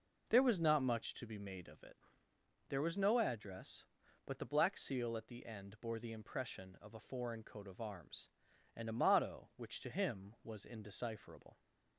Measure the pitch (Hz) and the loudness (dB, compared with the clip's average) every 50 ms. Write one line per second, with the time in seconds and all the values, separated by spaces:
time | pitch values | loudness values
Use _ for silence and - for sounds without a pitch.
0 | _ _ _ _ _ _ - 247 269 262 208 175 165 156 156 143 131 127 117 113 | _ _ _ _ _ _ 6 8 8 8 4 6 6 6 6 6 6 4 2 2
1 | - - - - 120 107 110 101 101 98 95 92 87 - - - - - - _ | 0 -4 -6 -6 -6 -6 -6 -6 -4 -4 -4 -6 -6 -8 -12 -14 -14 -16 -16 _
2 | - _ _ _ _ _ _ _ _ _ _ _ _ _ 139 135 147 165 165 175 | -20 _ _ _ _ _ _ _ _ _ _ _ _ _ -2 0 0 0 2 4
3 | 165 202 233 240 214 147 120 107 - 101 92 95 131 - - - - _ _ _ | 4 6 6 6 4 2 0 -2 -4 -8 -8 -6 -6 -6 -6 -8 -10 _ _ _
4 | _ - - _ _ - 135 - 135 123 143 147 165 196 - - - - 139 127 | _ -20 -20 _ _ -6 -4 -4 -2 2 4 4 4 4 2 -4 -2 0 0 0
5 | 120 117 117 113 - - 120 120 - 101 110 101 98 101 104 - - 117 117 113 | 2 0 -2 -2 -4 -6 -12 -10 -8 -8 -8 -8 -8 -10 -10 -6 -4 -2 -2 -2
6 | 117 113 113 110 104 - - 143 127 - - - 95 95 92 - - 107 110 110 | -4 -4 -6 -6 -8 -4 -4 -4 -4 -2 -6 -8 -8 -10 -12 -12 -12 -12 -12 -12
7 | - - 135 123 123 120 117 113 107 - - 107 101 98 90 117 113 107 101 87 | -10 -6 -4 -4 -2 -2 -4 -6 -8 -8 -10 -8 -8 -8 -6 -4 -4 -4 -4 -6
8 | 78 - - - - - _ _ _ _ _ _ _ _ _ - 117 113 113 117 | -10 -12 -12 -12 -12 -12 _ _ _ _ _ _ _ _ _ -4 -4 -2 0 4
9 | 151 185 202 175 127 98 82 65 57 - _ - 117 - - - - 127 110 185 | 6 6 6 6 4 2 -4 -10 -12 -16 _ -8 -6 -6 -6 -6 -6 -4 0 0
10 | 202 147 110 95 95 101 113 _ _ 120 110 104 - - 117 110 101 104 - - | 0 0 0 -4 -8 -12 -14 _ _ -6 -4 -4 -4 -4 -6 -8 -6 -4 -4 -2
11 | 123 113 110 107 - - 82 76 - - - _ _ _ _ _ _ _ _ | -2 -2 -2 -6 -10 -14 -14 -14 -14 -18 -20 _ _ _ _ _ _ _ _